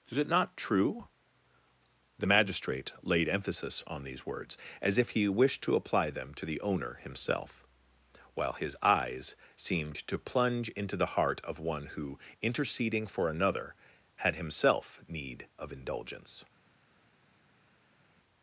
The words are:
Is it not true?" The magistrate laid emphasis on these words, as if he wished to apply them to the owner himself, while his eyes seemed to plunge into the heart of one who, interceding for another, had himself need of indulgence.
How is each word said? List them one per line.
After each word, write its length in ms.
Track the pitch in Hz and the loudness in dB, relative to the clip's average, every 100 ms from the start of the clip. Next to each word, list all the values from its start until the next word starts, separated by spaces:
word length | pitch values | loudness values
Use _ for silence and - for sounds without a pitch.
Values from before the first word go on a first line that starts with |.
| - | -2
Is 80 | - | -2
it 100 | 143 | 4
not 300 | 175 185 - | 2 2 -4
true?" 500 | - 98 120 233 - _ _ _ _ _ _ _ _ _ _ - | 2 4 4 0 -12 _ _ _ _ _ _ _ _ _ _ -2
The 100 | 92 | 4
magistrate 680 | 104 101 87 - 67 - - | 6 6 0 -2 -4 -6 -8
laid 260 | - 85 78 | 2 2 4
emphasis 540 | 98 98 - 67 - - | 0 -2 -4 -4 -4 -4
on 160 | 78 | -8
these 220 | 67 65 | -8 -8
words, 320 | - 62 57 - - - | -8 -8 -8 -12 -12 -2
as 160 | 101 101 | 2 4
if 140 | 120 | 2
he 160 | 113 101 | 2 2
wished 340 | 98 135 - | 6 4 4
to 120 | - | 2
apply 340 | 127 - 104 80 | 0 2 2 2
them 240 | 69 65 | -4 -10
to 100 | 69 | -8
the 160 | 80 78 | -6 -4
owner 340 | 104 92 60 | 0 0 -2
himself, 680 | - - 67 - 50 - - - _ _ _ _ - - | -8 -8 -4 0 -2 -4 -16 -20 _ _ _ _ -20 -10
while 200 | - 69 | -2 -2
his 240 | - 78 - | -2 -4 2
eyes 540 | 101 95 62 64 - - - | 4 4 2 -4 -6 -8 -18
seemed 400 | - - 87 76 | -6 0 0 -2
to 240 | 73 - 92 | -6 -6 -6
plunge 500 | - 127 123 120 117 | 0 2 2 2 -4
into 260 | - 98 92 | -4 -4 0
the 180 | 90 | 0
heart 260 | - 73 69 | 2 2 0
of 180 | - 80 | -6 -4
one 280 | 80 76 73 | -2 -4 -6
who, 300 | - 71 67 - - | -8 -8 -8 -16 -6
interceding 640 | 113 120 135 - 113 110 107 | -2 0 0 0 0 0 -2
for 240 | - 85 | 0 0
another, 460 | 80 95 - - - - - _ - | 2 2 2 -8 -14 -20 -20 _ -2
had 200 | 92 82 | -2 -2
himself 680 | 80 - 139 - - - - | -2 4 4 4 -2 -20 -8
need 400 | 80 65 64 - - | -8 -8 -12 -16 -12
of 140 | 73 | -10
indulgence. 720 | 67 65 60 57 - - - - _ _ _ _ _ _ _ _ _ _ _ _ _ _ _ _ _ _ _ | -8 -6 -6 -6 -10 -10 -12 -14 _ _ _ _ _ _ _ _ _ _ _ _ _ _ _ _ _ _ _